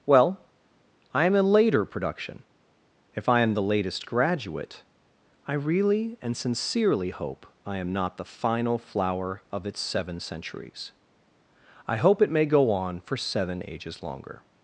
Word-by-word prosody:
Well, 140 +7 +5 0.6
I 160 - +4
am 185 +3 +4
a 195 - +6
later 215 +3 +5
production. - - -7 0.7
If - - -3
I 120 -1 +6
am 115 -2 +3
the 105 - 0
latest 100 -2 -1
graduate, 125 - -2 0.6
I 140 - -4
really 205 +10 +1
and 120 - -4
sincerely 120 - 0
hope - - -8 0.2
I 100 -1 -5
am 90 0 -4
not 90 -2 -2
the 95 - -9
final 120 +3 -1
flower 95 -3 -3
of 100 -1 -6
its 100 - -6
seven 85 -1 -3
centuries; - - -10 1.0
I - - 0
hope 195 +5 +5
it 210 - +6
may 155 -1 +3
go 145 -5 +5
on 95 -3 -2
for 115 +9 -5
seven 90 -6 -2
ages - - -11
longer. - - -11
120 Hz, 150 wpm, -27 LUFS, -, 1.0 s, a